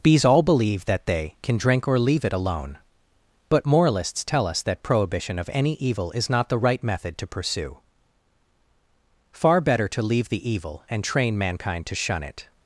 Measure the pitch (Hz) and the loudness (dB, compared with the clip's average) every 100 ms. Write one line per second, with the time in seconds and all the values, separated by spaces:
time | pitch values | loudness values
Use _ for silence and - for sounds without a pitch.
0 | 156 156 131 143 160 143 107 98 - 95 | 6 6 6 4 4 2 2 -2 -2 -2
1 | - 85 78 _ - 113 127 127 139 127 | 0 -2 -4 _ -4 0 2 2 2 2
2 | 120 151 104 92 95 82 69 69 _ _ | 2 2 0 -2 -2 -4 -8 -14 _ _
3 | _ _ _ _ _ 151 143 151 175 98 | _ _ _ _ _ 0 4 4 4 2
4 | 85 - - 147 92 - - 92 - 120 | -4 -8 -2 -2 0 -2 -4 -6 0 2
5 | 95 90 - 90 87 139 143 156 131 107 | 2 -2 -4 -6 -4 -2 -2 -2 -2 -2
6 | 104 117 - 123 123 120 123 127 117 95 | -4 -4 -2 -2 0 0 0 0 -2 -4
7 | 87 80 95 - - - 73 - _ _ | -6 -10 -10 -8 -6 -6 -8 -12 _ _
8 | _ _ _ _ _ _ _ _ _ _ | _ _ _ _ _ _ _ _ _ _
9 | _ _ _ - 165 180 147 117 101 - | _ _ _ 2 4 4 2 0 0 -2
10 | 107 117 110 107 123 104 82 78 - 110 | 0 0 0 -4 -2 -4 -6 -12 -8 -6
11 | - 143 120 104 95 87 104 85 82 95 | -2 0 0 0 -2 -2 -6 -6 -6 -6
12 | - 85 71 - - _ | -4 -4 -6 -14 -20 _